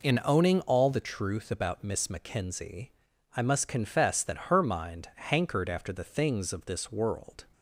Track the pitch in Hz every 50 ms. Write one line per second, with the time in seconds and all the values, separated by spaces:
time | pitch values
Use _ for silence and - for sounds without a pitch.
0 | - 143 131 117 - - 143 156 175 185 185 185 - - 127 123 131 139 131 117
1 | - - - - 104 98 101 107 - - - - 98 90 - _ - 101 101 -
2 | - - 95 87 _ - - 113 92 92 87 - 85 82 87 90 127 - _ _
3 | _ _ _ _ _ _ - 127 117 123 139 139 - - - 123 107 - - 160
4 | 147 95 - - - - 82 - - - 175 190 180 117 92 82 80 85 82 85
5 | 87 - _ - - - 147 160 175 - - 101 90 90 87 82 - - 92 90
6 | - - - - 151 156 123 101 92 - - 85 - - 92 85 - - 110 104
7 | 113 110 85 - - - - - - _ _ _